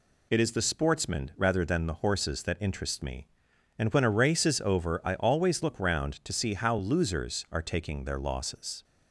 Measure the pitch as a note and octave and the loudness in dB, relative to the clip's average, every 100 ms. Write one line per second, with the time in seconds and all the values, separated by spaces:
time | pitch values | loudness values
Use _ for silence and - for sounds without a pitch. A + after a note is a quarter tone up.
0 | _ _ _ A2+ A2+ A#2 - - D#3 D#3+ | _ _ _ 2 2 0 -2 0 0 2
1 | - E2 C2+ - F#2+ F#2 E2 E2+ E2 D#2 | 0 -2 -4 2 2 4 2 2 0 0
2 | G#2 G2 - C#2 - F2 G2+ F#2 E2 - | 0 0 -2 -4 -4 -2 -2 -2 -6 -6
3 | C#2+ B1 - _ _ _ _ - A2 D3 | -6 -8 -14 _ _ _ _ -4 2 4
4 | A#2+ G#2 C3+ E3 E3+ C3 G2+ F#2 E2 E2+ | 4 4 4 4 2 2 2 2 2 -2
5 | - F#2 A2 D3+ F#3 D#3+ D#3+ - F#2 D#2+ | -2 0 0 2 0 0 -4 0 0 2
6 | C#2+ - - - A#2+ G2 A2+ A2+ F#2+ D#3+ | -2 -6 -8 -4 -2 0 0 0 0 2
7 | C3+ E2 A#1+ - - E2 - F2 - D2 | 2 0 -4 -8 -6 -6 -2 -4 -4 -6
8 | C2+ C#2 C#2 C2 C2+ - - - _ _ | -4 -4 -2 -4 -6 -10 -12 -12 _ _
9 | _ | _